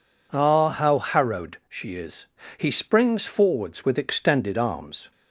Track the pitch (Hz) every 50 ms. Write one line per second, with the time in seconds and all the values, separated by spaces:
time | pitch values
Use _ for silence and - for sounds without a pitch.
0 | _ _ _ _ _ _ - 139 143 151 151 156 156 156 131 - 151 147 147 139
1 | - - - 156 135 117 104 90 85 82 - - _ _ - - - 104 90 90
2 | 85 78 - - - _ _ _ - - - - - 147 117 - - _ - 220
3 | 247 240 226 202 - - - - 202 190 156 117 101 85 - - - 135 123 147
4 | 135 - - - _ 165 147 135 123 101 98 113 120 113 85 69 73 73 - -
5 | - - _ _ _ _